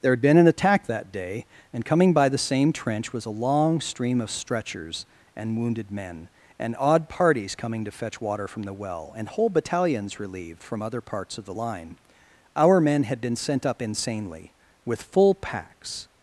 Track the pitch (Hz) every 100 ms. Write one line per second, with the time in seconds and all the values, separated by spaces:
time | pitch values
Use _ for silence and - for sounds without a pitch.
0 | 131 127 139 165 170 - 185 202 - 110
1 | 95 98 90 107 - - _ 117 - 156
2 | 185 156 139 139 - 131 147 151 - 107
3 | - 120 110 107 123 147 160 160 - -
4 | 123 123 110 - - 117 - 90 82 82
5 | - _ _ - 110 110 117 113 98 101
6 | 92 82 85 _ _ - 113 117 139 165
7 | 156 - 180 131 98 - 117 113 104 -
8 | 110 - 110 104 101 113 101 98 98 85
9 | 78 113 107 - 226 165 - 175 180 120
10 | 101 - 101 92 82 82 - 110 107 120
11 | - 104 92 - 98 95 117 95 82 -
12 | _ _ _ _ _ - 160 190 151 147
13 | 117 127 123 117 - 135 139 - 113 107
14 | - 110 98 80 - _ _ _ - 113
15 | - 190 196 190 - 104 - _ - -
16 | - _